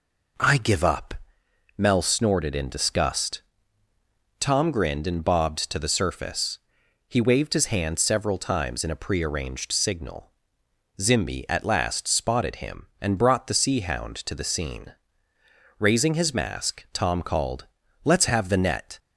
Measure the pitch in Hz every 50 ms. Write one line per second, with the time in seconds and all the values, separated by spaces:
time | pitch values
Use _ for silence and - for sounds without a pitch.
0 | _ _ _ _ _ _ _ - - 131 143 135 110 117 101 82 87 82 73 -
1 | - - - - - - _ _ _ _ _ _ _ _ _ - 101 104 98 92
2 | 82 - - - 120 107 98 90 78 73 69 71 69 64 - 76 - - - 90
3 | 78 65 - - - - - - _ _ _ _ _ _ _ _ _ _ _ _
4 | _ _ _ _ _ _ _ _ - 139 139 135 156 170 143 113 92 76 71 73
5 | 78 92 85 85 82 95 87 82 80 78 78 - - - - 78 73 76 - -
6 | 98 85 - - - - - - - - - - _ _ _ _ _ _ _ _
7 | _ _ - 123 113 123 123 139 151 - - 160 - - 117 92 82 78 82 -
8 | - - 110 104 104 104 95 90 - - 98 82 69 62 60 - - 80 78 -
9 | - - 101 87 80 76 73 71 67 65 67 69 - _ - - - 110 98 82
10 | 87 90 85 - - _ _ _ _ _ _ _ _ _ _ _ _ _ _ -
11 | 95 101 123 117 90 65 65 65 - - 82 - - 101 107 85 60 58 - -
12 | - - - - - 110 113 123 - 65 - - - 50 50 50 - _ _ _
13 | - 101 101 90 117 123 131 120 - - - - - 135 139 123 90 87 69 58
14 | 57 55 53 - - - - - 73 - - - 85 69 60 53 - - - _
15 | _ _ _ _ _ _ _ _ _ _ _ _ _ - _ _ 107 104 113 120
16 | 131 160 160 160 175 156 131 104 67 98 98 - - - - - - _ _ -
17 | 107 90 87 87 80 - 90 80 71 64 64 65 - _ _ _ _ _ _ _
18 | - 139 170 185 - 123 127 113 101 90 104 95 92 90 65 53 - _ - -
19 | _ _ _